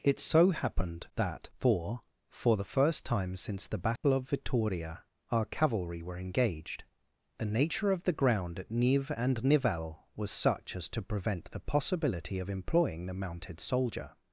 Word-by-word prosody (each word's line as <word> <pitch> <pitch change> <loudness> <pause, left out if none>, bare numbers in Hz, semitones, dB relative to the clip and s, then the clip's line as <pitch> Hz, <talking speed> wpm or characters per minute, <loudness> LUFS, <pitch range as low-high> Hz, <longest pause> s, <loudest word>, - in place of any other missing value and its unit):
It 140 -1 +3
so 170 +4 +7
happened 90 - -3
that, - - -3
for 115 -1 0 0.3
for 115 -3 +2
the 100 -1 -6
first 140 +4 +4
time 95 -6 -2
since 95 +1 +2
the - - -4
battle 115 +8 +1
of 135 0 -2
Vittoria, 100 - -2 0.3
our 115 -2 +1
cavalry 95 - -1
were 90 +1 -8
engaged: 90 -2 -2 0.5
the 115 - -4
nature 145 - +2
of 185 -1 -2
the 180 -5 0
ground 100 -11 +1
at 95 - -10
Nive 130 +5 +2
and 125 -1 0
Nivelle 120 - +1
was 105 -1 -1
such - - +3
as 90 - 0
to 115 - -3
prevent 100 -3 -4
the - - -8
possibility 140 - 0
of 95 +1 -6
employing 95 - 0
the 95 - -6
mounted 90 -2 -7
soldier. 125 -2 0
110 Hz, 165 wpm, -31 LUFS, 90-135 Hz, 0.5 s, so